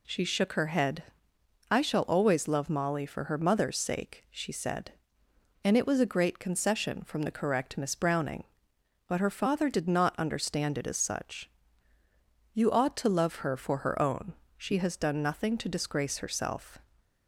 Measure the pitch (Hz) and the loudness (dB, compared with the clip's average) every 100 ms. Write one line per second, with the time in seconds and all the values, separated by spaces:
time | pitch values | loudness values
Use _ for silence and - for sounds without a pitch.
0 | - - 175 - 185 - 156 165 139 151 | -6 -2 0 0 0 0 0 2 0 -2
1 | - _ _ _ _ _ _ 214 302 202 | -12 _ _ _ _ _ _ 0 2 0
2 | - 175 220 160 - 147 147 147 139 147 | 4 4 4 4 2 0 0 -2 0 -2
3 | 143 - 147 151 165 208 135 - - - | -6 -8 -4 0 2 2 0 -2 -4 -4
4 | - - _ - - - - - - - | -6 -18 _ -12 -10 -6 -6 -6 -10 -20
5 | _ _ _ _ _ _ 196 233 - 269 | _ _ _ _ _ _ 2 4 4 2
6 | 233 180 175 - 185 175 202 220 - - | 2 4 2 0 -4 0 0 0 -2 -6
7 | - 151 151 - 147 131 135 - 139 - | -6 -4 -4 -4 -2 -2 -2 -6 -6 0
8 | 175 170 143 - - _ _ _ _ _ | 2 2 -2 -8 -14 _ _ _ _ _
9 | _ 180 202 - 247 294 294 202 170 175 | _ 0 0 0 0 2 2 0 2 4
10 | 180 - 160 139 - 147 147 131 - - | 2 2 -2 -2 -2 -2 -2 -2 -4 -4
11 | - - - - - _ _ _ _ _ | -2 -4 -8 -14 -16 _ _ _ _ _
12 | _ _ _ _ _ 220 226 220 277 - | _ _ _ _ _ 2 4 4 2 2
13 | 226 175 165 - 143 131 - 135 - - | 2 4 2 0 -4 -4 -2 -2 0 0
14 | 143 - 190 - _ _ - 190 180 - | 0 0 -8 -16 _ _ -2 0 0 0
15 | 151 147 147 147 220 226 196 175 - 151 | -2 0 -2 -2 -2 -2 -4 -4 -2 -2
16 | 143 - - - - - - - _ _ | -2 -4 -6 -4 -4 -6 -10 -20 _ _
17 | _ _ | _ _